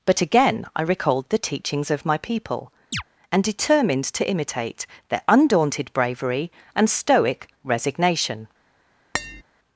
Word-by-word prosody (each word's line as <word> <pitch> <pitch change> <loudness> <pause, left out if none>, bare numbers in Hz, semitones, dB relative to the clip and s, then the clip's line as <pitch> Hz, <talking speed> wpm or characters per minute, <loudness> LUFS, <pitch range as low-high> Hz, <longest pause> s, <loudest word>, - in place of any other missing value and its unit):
But 185 -1 +3
again 230 +3 +4
I - - 0
recalled 150 -6 0
the 220 - +2
teachings 145 -5 -4
of 150 +1 -2
my 155 -1 +2
people, 225 +6 -6 0.6
and 185 - +4
determined 215 - +2
to - - -2
imitate 130 -10 -4 0.2
their - - -2
undaunted 170 - +4
bravery 130 +5 -2 0.2
and 215 +2 +4
stoic 265 +3 +2 0.2
resignation. 135 -2 0
155 Hz, 115 wpm, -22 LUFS, 135-215 Hz, 0.6 s, again